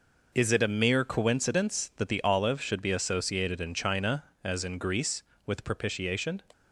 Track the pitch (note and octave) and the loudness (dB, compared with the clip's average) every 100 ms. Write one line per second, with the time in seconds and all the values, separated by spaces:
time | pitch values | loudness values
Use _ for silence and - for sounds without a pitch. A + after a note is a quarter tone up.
0 | _ _ _ - A#2 A#2 A2 G#2 A2+ C3 | _ _ _ 0 4 4 4 4 4 4
1 | B2+ - A2 C3 - F3 G#3 - - - | 2 0 2 2 0 0 0 -4 -8 -6
2 | - G2+ G2+ F#2+ G#2 C#3 - G2 F#2+ F2+ | -2 0 2 4 2 -2 -4 -2 0 0
3 | - F#2 - F#2+ F#2 F2 E2 F2 G2+ G2 | 0 -2 -2 -2 -2 -2 -4 -2 -2 0
4 | G2+ C#3+ - _ F#2+ F#2 F2+ F2+ F#2 G2 | 0 -2 -6 _ -6 -4 -4 -4 -2 -2
5 | D3+ - _ _ - G2+ - G#2+ G#2 - | -2 -6 _ _ -8 -6 -6 -4 -4 -4
6 | F#2 F#2+ - F#3+ _ _ _ | -4 -2 -4 -8 _ _ _